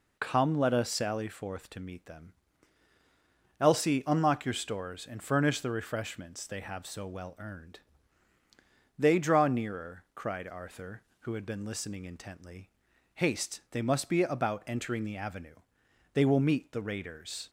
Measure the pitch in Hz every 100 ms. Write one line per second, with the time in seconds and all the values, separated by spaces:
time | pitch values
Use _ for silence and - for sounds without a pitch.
0 | _ _ - 127 139 156 131 123 113 -
1 | 107 110 107 - 101 92 - 101 92 90
2 | - 80 85 _ _ _ _ _ _ _
3 | _ _ _ _ _ _ 143 160 165 135
4 | 151 156 156 143 131 113 - 101 90 90
5 | - 110 - 139 147 131 127 113 - 113
6 | 113 - 85 87 - 101 95 95 - -
7 | 95 92 92 90 104 92 80 - _ _
8 | _ _ _ _ _ _ _ _ _ -
9 | 147 175 151 156 147 120 110 92 85 90
10 | _ - 117 92 90 90 90 - 92 110
11 | _ _ - 110 104 104 104 110 104 98
12 | 92 87 - 90 90 90 98 _ _ _
13 | _ - 180 113 - - _ 120 117 139
14 | - 170 175 131 117 107 - 120 - 117
15 | 107 101 104 92 80 73 _ _ _ _
16 | _ 139 139 139 143 147 - 117 104 101
17 | 87 78 87 - -